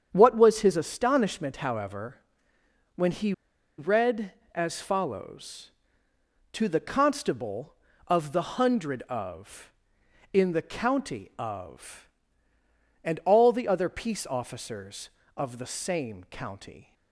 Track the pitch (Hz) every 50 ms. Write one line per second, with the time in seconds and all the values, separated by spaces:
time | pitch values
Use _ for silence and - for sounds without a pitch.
0 | _ _ - 180 220 254 226 220 226 220 214 - - 190 - 170 147 - - -
1 | - 240 277 277 214 180 - - 160 139 127 - 156 135 120 110 101 95 98 101
2 | 107 123 127 _ _ _ _ _ _ _ _ _ _ _ _ _ _ _ _ -
3 | 175 180 175 - 214 208 185 _ _ _ _ _ _ _ _ - 139 175 208 226
4 | 233 247 240 226 214 185 _ _ _ _ - 170 170 165 - - - - 196 190
5 | 185 143 107 92 - - - 143 - - - - - - _ _ _ _ _ _
6 | _ _ _ _ _ _ _ _ _ _ - - 220 208 156 156 - - - 254
7 | 285 294 277 - - - 151 113 123 107 98 110 135 - _ _ _ _ _ _
8 | _ - 180 175 151 147 135 175 156 - - - 254 254 247 226 160 143 135 117
9 | - - 127 113 98 90 85 82 104 - - - - - _ _ _ _ _ _
10 | _ _ _ _ - _ - 190 190 185 165 160 - - - - 208 247 269 277
11 | 269 - 143 104 95 - _ - 120 110 104 95 90 80 64 - - - - -
12 | - _ _ _ _ _ _ _ _ _ _ _ _ _ _ _ _ _ _ _
13 | - 170 165 156 - 185 202 226 240 247 214 247 - - 190 170 185 160 - -
14 | - 226 214 - - - 135 123 120 - - 117 - - 117 101 95 101 - -
15 | - - _ _ _ _ _ - 143 127 120 117 123 - - - - - 180 165
16 | 139 113 104 92 90 _ - - 139 107 98 101 - - - 80 - _ _ _
17 | _ _